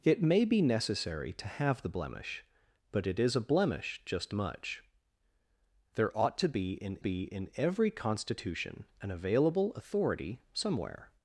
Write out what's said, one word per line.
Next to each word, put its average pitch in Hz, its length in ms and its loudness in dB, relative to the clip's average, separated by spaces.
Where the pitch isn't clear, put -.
It 156 180 6
may 175 240 6
be 220 160 4
necessary 104 720 2
to - 140 -10
have 139 340 0
the - 80 -4
blemish, 71 540 -6
but 98 140 0
it 95 140 0
is 120 160 4
a 127 60 2
blemish 139 640 0
just - 280 -4
much. - 500 -4
There - 220 0
ought 113 220 2
to 180 100 2
be 95 260 -2
in 98 240 -6
be 92 260 -2
in 95 320 -8
every 196 340 2
Constitution - 960 -4
an 101 80 -4
available 135 640 2
authority 117 680 -2
somewhere. 110 580 -4